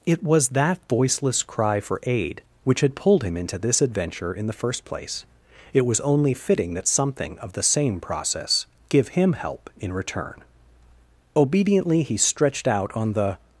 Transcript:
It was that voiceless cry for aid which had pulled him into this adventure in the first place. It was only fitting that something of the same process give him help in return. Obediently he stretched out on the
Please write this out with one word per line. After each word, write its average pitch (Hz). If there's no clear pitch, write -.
It 170
was 156
that 139
voiceless 127
cry 107
for -
aid 113
which 131
had 139
pulled 190
him 85
into 87
this 113
adventure 92
in 104
the 107
first -
place. -
It 131
was 120
only 143
fitting 92
that -
something 135
of 92
the 98
same 131
process -
give 139
him 185
help -
in 95
return. 92
Obediently 170
he 117
stretched -
out 101
on 110
the 98